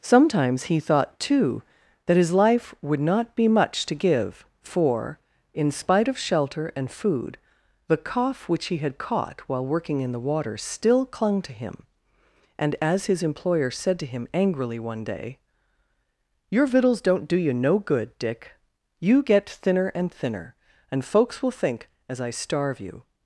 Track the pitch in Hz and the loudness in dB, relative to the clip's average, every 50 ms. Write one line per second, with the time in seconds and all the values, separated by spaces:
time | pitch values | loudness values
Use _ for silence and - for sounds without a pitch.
0 | - - 247 247 294 320 - 180 135 123 127 127 - - 170 156 - - 160 143 | 2 6 6 6 6 6 4 2 2 2 0 -2 -2 0 -2 -2 2 2 2 2
1 | 131 - _ _ - - 285 277 214 131 107 110 - _ _ _ _ _ _ _ | 2 0 _ _ -2 0 2 2 2 2 0 -4 -8 _ _ _ _ _ _ _
2 | _ - 175 180 180 160 175 190 202 220 233 240 - - - _ - 143 151 139 | _ 2 4 4 4 4 4 4 6 6 4 2 0 -6 -18 _ -2 -2 -2 0
3 | 147 160 190 226 233 - _ - 226 220 220 220 - - - - - - 156 147 | 2 2 2 0 -2 -2 _ 2 4 4 6 4 2 2 -2 -8 -6 -6 -4 0
4 | - 185 156 120 104 95 90 - - _ _ _ _ - - 180 165 139 120 110 | 2 2 2 2 0 -4 -6 -14 -20 _ _ _ _ -6 0 2 2 2 2 0
5 | 110 127 156 _ _ _ _ _ _ _ _ 160 151 147 139 - - - 185 202 | -4 -8 -10 _ _ _ _ _ _ _ _ -2 -2 -2 -2 -2 0 2 2 4
6 | 226 269 262 - - - 185 160 143 135 - 156 156 165 _ 139 131 127 - - | 4 0 -2 -4 -4 0 0 0 0 -2 -4 -8 -8 -6 _ -6 -8 -8 -8 -2
7 | - 208 160 120 - - - _ _ _ _ _ _ _ _ _ _ - 160 151 | -2 0 0 0 -4 -8 -12 _ _ _ _ _ _ _ _ _ _ 0 0 0
8 | - - - 247 247 269 262 - - - 170 156 - - 180 143 151 143 131 _ | 0 -4 -2 0 0 0 -2 -6 -4 -4 -2 -2 -2 -6 -6 -4 -4 -6 -6 _
9 | - - 240 185 - - - - - - 135 127 131 131 151 165 165 - 151 139 | -6 -4 -2 -2 -2 -4 -8 -16 -8 -6 -4 -4 -2 -2 -2 -2 -2 -2 -2 -2
10 | 131 123 120 120 117 139 151 156 139 113 107 107 - - - - - 220 240 254 | -2 -2 -4 -4 -2 -2 -2 -2 -2 -4 -8 -8 -10 -10 -10 0 2 4 4 4
11 | 262 262 - - 226 208 202 196 175 - 123 104 117 95 - - - _ _ _ | 2 -2 -4 -2 0 0 0 0 -4 -6 -12 -10 -10 -10 -10 -12 -20 _ _ _
12 | _ _ _ _ _ _ _ _ _ _ _ - 151 151 147 - 156 156 180 196 | _ _ _ _ _ _ _ _ _ _ _ -4 -2 -2 -2 -2 0 0 0 -2
13 | - - 190 165 175 156 147 - - 180 175 160 139 127 - - - 190 185 175 | 0 -2 -2 0 0 -4 -4 -4 -2 -2 0 0 0 -2 -4 -4 -2 -2 -2 -2
14 | 151 123 120 120 117 - - 170 196 196 170 135 127 120 117 117 113 113 113 110 | -4 -8 -8 -8 -8 -4 -2 0 0 2 0 -2 -4 -4 -4 -6 -6 -6 -6 -6
15 | 110 117 98 - - 120 131 _ _ _ _ _ _ _ _ _ _ _ _ _ | -6 -6 -6 -6 -8 -12 -12 _ _ _ _ _ _ _ _ _ _ _ _ _
16 | _ _ _ _ _ _ _ _ _ _ 185 233 294 269 240 262 247 254 240 - | _ _ _ _ _ _ _ _ _ _ 0 0 2 4 4 4 4 4 2 2
17 | - 185 185 - - - 170 185 175 147 123 120 127 139 180 214 202 - 151 120 | 2 0 0 0 0 0 0 0 2 0 0 2 2 2 2 2 2 0 0 0
18 | 107 107 _ _ 123 113 117 _ - - - _ _ _ _ _ _ _ _ _ | 0 -4 _ _ -4 -4 -4 _ -14 -20 -20 _ _ _ _ _ _ _ _ _
19 | 160 190 247 277 277 - 208 202 202 - - _ - 190 185 185 185 196 - 170 | 2 4 4 4 4 4 2 2 2 -2 -20 _ 0 0 2 2 0 -2 -2 -4
20 | 180 175 - - - 123 110 92 - 127 _ _ _ _ _ _ _ _ 135 135 | -6 -6 -6 -6 -6 -4 -4 -6 -10 -14 _ _ _ _ _ _ _ _ -6 -6
21 | 127 - - 208 247 240 - - - 254 247 - - 147 120 110 - _ _ _ | -4 2 2 2 2 2 -4 -6 -6 -6 -4 -2 -4 -4 -4 -6 -10 _ _ _
22 | _ - 127 123 127 120 120 - - - 165 147 143 139 127 - 98 92 - 117 | _ -12 -8 -6 -6 -8 -8 -10 -6 -4 -4 -2 -2 -4 -4 -6 -10 -14 -14 -16
23 | - _ _ _ _ | -20 _ _ _ _